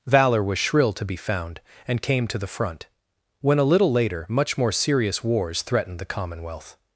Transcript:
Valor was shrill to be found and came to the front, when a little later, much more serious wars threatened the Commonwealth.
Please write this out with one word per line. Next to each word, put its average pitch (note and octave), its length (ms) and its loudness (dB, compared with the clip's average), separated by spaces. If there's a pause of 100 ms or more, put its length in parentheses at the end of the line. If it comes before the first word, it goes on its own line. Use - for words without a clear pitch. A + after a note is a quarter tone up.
Valor B2+ 380 6
was G2 160 0
shrill C3+ 340 2
to - 120 -6
be F#2+ 100 -4
found F2 460 -6 (260)
and A#2 140 -2
came B2+ 260 -2
to - 100 -6
the G2 100 -6
front, F2 400 -6 (540)
when C#3+ 180 4
a C#3+ 40 4
little E3+ 280 4
later, G#2 380 0
much C3 280 -2
more A#2+ 140 2
serious A#2+ 520 0
wars G2+ 380 -2
threatened F#2 380 -2
the F#2+ 60 -8
Commonwealth. E2 720 -8 (180)